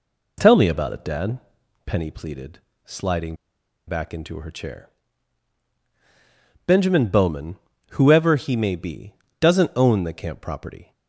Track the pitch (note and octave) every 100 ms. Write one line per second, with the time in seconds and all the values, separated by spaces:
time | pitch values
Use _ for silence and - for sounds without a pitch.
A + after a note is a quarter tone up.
0 | _ _ _ - G#3+ A#3 F#2+ D#2 C2+ G#1
1 | - D2 G2 B2+ _ _ _ _ - F2+
2 | D#2+ - D#2+ C2+ C2+ F2+ _ _ _ -
3 | F#2 F2 E2 D#2+ _ _ _ _ - E2+
4 | D#2+ E2 D#2 D#2+ D#2 - D#2+ - - _
5 | _ _ _ _ _ _ _ _ _ _
6 | _ _ _ _ _ _ - F#3+ F#3 F3+
7 | A2 G#2 F#2 D2 D#2 F#2 _ _ _ -
8 | C3+ D#3 E3 D3 - A#2+ G#2+ F2 F2 B1
9 | G#2 _ _ _ D#3+ F3+ F3 B2 B2+ G#2+
10 | E2+ E2 E2+ C#2+ - D2+ - G1+ - _